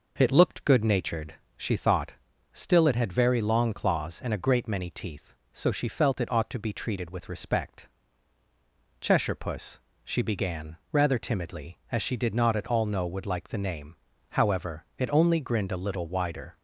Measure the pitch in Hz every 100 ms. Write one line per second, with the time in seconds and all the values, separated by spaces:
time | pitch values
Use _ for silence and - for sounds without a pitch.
0 | _ - 127 135 180 - - 127 110 98
1 | - 80 78 - _ _ - 110 113 87
2 | 73 - _ _ _ - - 175 160 117
3 | 113 87 123 123 107 113 120 101 104 82
4 | 78 - 120 104 131 123 - 101 90 -
5 | 90 73 - _ _ - 135 - 117 -
6 | 147 131 123 117 - 120 107 - - 95
7 | 85 87 - 92 - 101 73 - - _
8 | _ _ _ _ _ _ _ _ _ _
9 | - 185 - - 95 78 - - _ _
10 | - - 104 98 92 80 78 80 _ 143
11 | 147 127 - 104 85 82 76 - _ 117
12 | - 123 117 110 120 107 - 117 107 101
13 | 87 95 95 90 - 104 98 80 73 -
14 | _ _ _ - 110 95 87 78 _ -
15 | 127 147 170 170 131 117 95 92 98 92
16 | 82 92 90 76 71 -